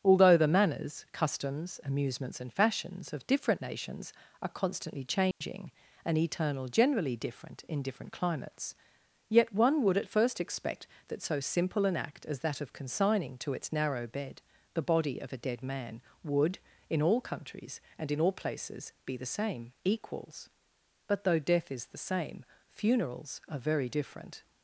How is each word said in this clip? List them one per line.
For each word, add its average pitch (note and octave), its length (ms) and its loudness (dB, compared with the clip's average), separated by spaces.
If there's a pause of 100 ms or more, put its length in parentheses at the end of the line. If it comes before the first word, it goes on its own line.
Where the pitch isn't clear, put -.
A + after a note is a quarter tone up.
Although F#3 340 10
the D#3 100 6
manners, D#3+ 640 2
customs, D3 720 -2
amusements, C#3 580 -2
and B2+ 100 -8
fashions - 640 0
of D3 140 -10
different B3+ 340 2
nations C#3 540 -8 (280)
are - 60 -4
constantly - 560 -4
changing, - 680 -2 (340)
and D#3 120 2
eternal D3 500 0
generally G#3 480 2
different - 520 -8
in D3 140 -2
different - 300 -8
climates, - 640 -4 (520)
yet A3+ 260 4
one C4 300 4
would F#3+ 140 4
at F#3+ 100 -2
first A3+ 320 2
expect - 480 -6 (200)
that - 140 -6
so D3 180 -2
simple F#3 460 0
an F#3 100 2
act C3 300 -6
as C#3 140 -4
that D3+ 220 -2
of C#3+ 120 -6
consigning D3 680 0
to C#3 140 -4
its - 180 -6
narrow C#3+ 360 0
bed C#3 340 -8 (320)
the E3 80 0
body D3+ 380 2
of C3+ 140 -8
a B2+ 40 -8
dead B2 240 -4
man B2+ 400 -6 (220)
would, D3+ 360 2 (300)
in D3+ 120 2
all G3 180 4
countries - 640 -10 (160)
and D3 140 -4
in D3 80 0
all F3 120 4
places, - 600 -8 (100)
be B2+ 140 -6
the C3 80 -8
same, B2+ 480 -4 (100)
equals - 680 -4 (600)
but G3+ 140 0
though E3+ 160 4
death E3+ 320 2
is B2 160 -8
the - 100 -14
same, - 480 -4 (220)
funerals G3+ 840 -2
are D3+ 80 -4
very C3+ 320 0
different. - 540 -6 (200)